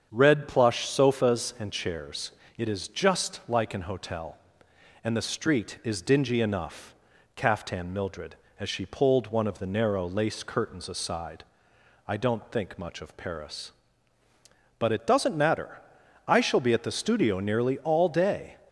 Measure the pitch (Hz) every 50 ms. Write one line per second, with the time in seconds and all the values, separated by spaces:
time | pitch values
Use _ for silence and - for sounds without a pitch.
0 | _ _ 110 113 139 147 151 147 139 - - 139 123 120 117 - - - - -
1 | 135 139 135 - 131 123 120 117 - - - - 107 101 - - - 95 85 78
2 | 73 71 73 - - - _ _ - - _ - 117 107 104 92 82 - - -
3 | 185 196 185 170 - - - - - - 117 117 110 - - 101 87 92 98 90
4 | - - 92 82 82 - - _ _ _ _ _ - _ _ _ - - _ -
5 | - 113 117 113 - - - - - 160 151 120 98 - - - - 117 107 92
6 | 90 - 135 143 139 120 123 117 113 107 101 92 80 - - - - - - _
7 | _ _ _ _ _ _ _ - - 120 107 - - - 107 92 87 87 92 101
8 | 98 95 - 90 82 76 - - _ _ _ - 104 - - - 98 - - -
9 | 143 135 131 131 110 104 107 113 107 107 92 - 101 92 98 110 113 107 101 95
10 | 90 87 92 104 110 107 - - - - - 123 110 - - 90 - - 87 -
11 | - - 90 85 82 80 80 - - _ _ _ _ _ _ _ _ _ _ _
12 | _ - 101 104 123 123 117 107 - - - 120 95 - - - 87 85 - -
13 | 87 - - - - 95 85 78 76 73 - - - - _ _ _ _ _ _
14 | _ _ _ _ _ _ _ _ _ - _ _ _ _ _ _ 117 110 110 104
15 | - - 240 277 - 277 180 151 147 160 151 - 78 - - - - - - _
16 | _ _ _ _ _ - 165 233 240 - - 175 123 120 117 110 - 117 - -
17 | - - 233 226 165 110 95 92 98 104 107 117 120 127 135 - - 160 156 160
18 | 175 175 139 170 180 202 180 147 139 - - - - _